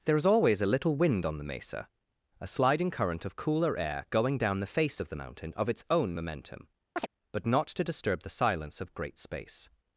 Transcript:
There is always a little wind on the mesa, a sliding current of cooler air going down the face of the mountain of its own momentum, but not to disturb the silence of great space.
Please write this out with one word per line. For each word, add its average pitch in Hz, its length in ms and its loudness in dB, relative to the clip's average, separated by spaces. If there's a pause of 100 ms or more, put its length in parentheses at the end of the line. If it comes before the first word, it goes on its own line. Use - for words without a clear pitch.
There 156 100 4
is 151 100 2
always 175 360 6
a 101 40 4
little 139 300 2
wind 135 300 4
on 78 120 -2
the 73 60 -6
mesa, 60 440 -6 (520)
a - 80 -8
sliding 151 420 2
current 87 340 -2
of 98 120 -8
cooler 156 420 0
air 76 320 -2
going 123 280 2
down 101 220 2
the 101 60 0
face 156 340 0
of 87 120 -6
the 78 60 -6
mountain 73 420 -10
of 104 120 0
its - 220 -2
own 131 240 2
momentum, 82 560 -8 (640)
but 104 120 -4
not 127 240 4
to - 140 -2
disturb 107 400 -2
the 95 60 -10
silence 85 520 0
of 92 140 -8
great 73 240 -8
space. - 500 -8 (280)